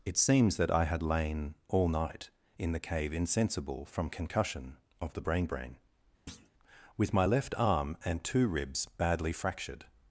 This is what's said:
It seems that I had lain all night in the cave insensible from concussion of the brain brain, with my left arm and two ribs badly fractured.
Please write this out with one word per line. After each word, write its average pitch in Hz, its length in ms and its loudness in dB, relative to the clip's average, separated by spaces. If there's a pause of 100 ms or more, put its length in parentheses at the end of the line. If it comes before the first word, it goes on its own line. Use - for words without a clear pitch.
It 90 140 -4
seems 127 400 6
that 85 140 2
I 85 140 4
had 80 180 0
lain 78 500 0 (140)
all 92 200 2
night 80 440 -2 (260)
in 82 140 -2
the 82 80 -2
cave 76 340 -4
insensible 80 720 -2
from 82 240 -4
concussion 78 680 -4 (220)
of 78 140 -6
the - 80 -6
brain 85 260 0
brain, 64 300 -8 (1200)
with 104 160 0
my 95 140 6
left 113 340 2
arm 85 480 2
and 85 180 -2
two 127 240 2
ribs 69 380 -4 (140)
badly 82 340 0
fractured. - 540 -6 (240)